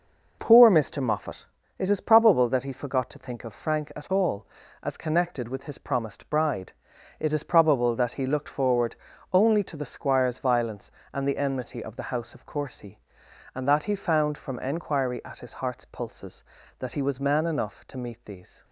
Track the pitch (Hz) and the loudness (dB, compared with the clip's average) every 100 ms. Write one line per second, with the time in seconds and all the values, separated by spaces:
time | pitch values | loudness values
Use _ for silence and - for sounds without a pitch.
0 | _ _ _ _ - 233 233 175 139 - | _ _ _ _ 8 10 10 8 2 -2
1 | 127 104 - - - _ _ _ 185 202 | -2 -2 -4 -12 -16 _ _ _ -2 -2
2 | - 226 226 131 120 127 135 - 139 131 | 4 6 6 4 2 2 -2 -8 -2 -2
3 | 123 - - 120 113 - - 151 147 - | -2 -10 -10 -8 -10 -8 -2 -2 -4 -10
4 | - 190 175 101 - - - - - - | -2 0 0 -2 -10 -20 -20 -8 -8 -6
5 | 156 160 175 - 117 131 - 135 - 131 | 0 0 0 -4 -6 -6 -6 -8 -2 -2
6 | 113 - - 151 156 107 87 _ _ - | -2 -12 -2 0 0 -2 -8 _ _ -20
7 | - - 156 151 - 170 160 131 120 117 | -20 -6 -2 -2 4 4 6 4 2 2
8 | 120 - 131 147 - - 131 123 117 - | -2 0 -2 -2 -4 -2 2 2 0 -4
9 | - - - 185 226 214 196 147 143 - | -20 -20 0 2 4 2 -2 -6 -6 -4
10 | 139 131 127 120 131 120 117 104 - - | 0 2 2 0 2 2 0 -6 -12 -18
11 | - 139 139 - 139 131 120 123 101 117 | -8 -4 -2 0 -2 -2 -6 -8 -8 -8
12 | 117 123 117 - - 147 139 - 101 - | -6 -6 -6 -12 -8 -6 -6 -8 -12 -18
13 | _ _ - - - 131 131 147 - 202 | _ _ -20 -20 -14 -4 0 0 0 -4
14 | - 156 151 147 - 127 131 165 - 143 | 0 2 2 -2 -8 -6 -4 -4 -2 -2
15 | 131 123 131 - 120 - 131 123 - - | 0 -4 -8 -12 -12 -6 -6 -6 -16 -8
16 | 117 - 95 - _ - - _ 127 147 | -8 -8 -10 -12 _ -20 -20 _ -6 -2
17 | 135 127 139 151 165 147 104 - - 131 | -2 0 0 0 0 -2 -4 -6 -12 -8
18 | 123 117 - 92 90 - _ | -8 -8 -12 -12 -12 -16 _